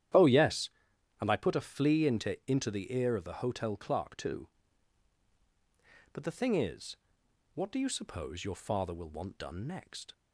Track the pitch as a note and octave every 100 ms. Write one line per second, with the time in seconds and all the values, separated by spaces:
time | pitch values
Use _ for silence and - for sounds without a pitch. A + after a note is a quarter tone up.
0 | _ F#3 D#3+ B2+ D3 - - _ _ _
1 | _ _ G#2 G#2 F#3 D3+ - - C#3+ D#3
2 | D3+ A2+ G#2 F2+ - C3+ A#2+ G2+ F2+ B2+
3 | B2 A2+ E2+ E2+ B2+ - A2+ G2+ - B2+
4 | - - F2+ B1 - _ _ _ _ _
5 | _ _ _ _ _ _ _ _ _ -
6 | _ - D3+ - B3+ F#3+ G2 B1+ - -
7 | _ _ _ _ _ - G3 C4 C4+ -
8 | - - C#2+ F2 G2 F2 - G#2 F2 E2+
9 | E2 D2+ F#2+ - C#2+ E2+ B2+ F#3 - -
10 | - _ _